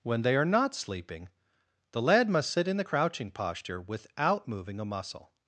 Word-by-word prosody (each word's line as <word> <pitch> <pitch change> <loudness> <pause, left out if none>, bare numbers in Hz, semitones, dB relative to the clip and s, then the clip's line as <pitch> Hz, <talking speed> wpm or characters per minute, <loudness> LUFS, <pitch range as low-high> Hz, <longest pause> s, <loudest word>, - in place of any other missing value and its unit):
When 115 -1 -1
they 125 +1 +4
are 145 +2 +4
not 225 - +3
sleeping, 90 - -8 0.6
the 115 - -3
lad 215 - +6
must 155 -7 +2
sit 175 +1 +1
in 190 +1 0
the 200 - 0
crouching 150 - -1
posture 90 0 -6
without 145 - -1
moving 100 -2 -8
a 105 - -5
muscle. 100 -3 -8
120 Hz, 185 wpm, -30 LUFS, -, 0.6 s, lad